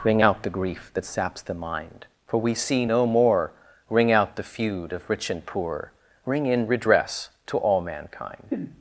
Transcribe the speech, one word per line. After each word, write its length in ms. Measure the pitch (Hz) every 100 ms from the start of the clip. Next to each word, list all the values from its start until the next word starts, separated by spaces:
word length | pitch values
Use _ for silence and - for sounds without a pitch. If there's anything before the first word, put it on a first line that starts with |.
Ring 200 | 113 110
out 220 | 110 95
the 60 | -
grief 420 | 95 92 87 -
that 120 | 92
saps 360 | - - 92 -
the 140 | -
mind, 520 | 87 82 117 82 - - _ -
For 100 | 117
we 160 | 117
see 300 | 113 - 131
no 240 | 120 117 120
more, 460 | 117 120 98 78 - _ _ _
Ring 220 | 113 117
out 260 | 110 98 -
the 60 |
feud 500 | - - 110 95 82
of 160 | 90 -
rich 220 | 104 -
and 120 | 85
poor, 460 | - 98 85 76 - _ _ _
Ring 220 | - 143 135
in 200 | 123 110
redress 640 | 120 110 95 - - - _ -
to 100 | -
all 240 | 104 95
mankind. 880 | 87 76 - - - - - 220 165 -